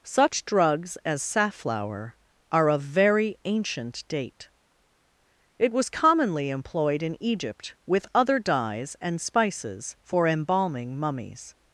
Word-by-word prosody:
Such 280 +4 +3
drugs 170 -3 +2
as 155 -3 -1
Safflower 115 - -2 0.4
are 160 -1 +5
of 150 -1 +1
very 200 +8 +3
ancient 190 - -3
date. 140 -7 -7 1.1
It 240 0 +2
was 260 -1 +1
commonly 255 - +3
employed 145 +3 -2
in 160 +3 -5
Egypt 230 -4 -4
with 190 +2 +1
other 260 +3 +4
dyes 130 - -2
and 170 -1 -3
spices 170 - -2
for 175 -2 +1
embalming 155 -5 0
mummies. 145 -7 -6
165 Hz, 120 wpm, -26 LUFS, 140-210 Hz, 1.1 s, are